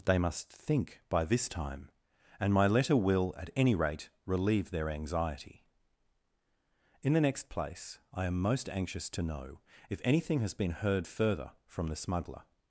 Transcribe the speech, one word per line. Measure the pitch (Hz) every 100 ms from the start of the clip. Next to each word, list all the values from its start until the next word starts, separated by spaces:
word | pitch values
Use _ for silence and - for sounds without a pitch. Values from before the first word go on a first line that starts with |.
They | - 92
must | 87 - -
think | - - 151 80 - _
by | 87
this | 82 123 -
time, | 90 71 69 - _ _ _ _ -
and | 101
my | 98
letter | 98 113 135 139
will, | 95 95 92 -
at | 80
any | - 131
rate, | 92 78 76 - _
relieve | - 92 98 110 87
their | 87 78
anxiety. | 76 76 85 82 71 - - _ _ _ _ _ _ _ _ _ _ _ _ _ _
In | 135
the | 160
next | 147 135 -
place, | - 73 82 - - _
I | -
am | 92 90
most | 95 131 -
anxious | 98 90 - -
to | -
know | 85 73 65 80 _ - -
if | 101
anything | 120 156 - 151
has | 104
been | - 92
heard | 80 104 98 85
further | - 110 82 65 - _
from | - 80
the |
smuggler. | 78 - 87 78 67 - _ _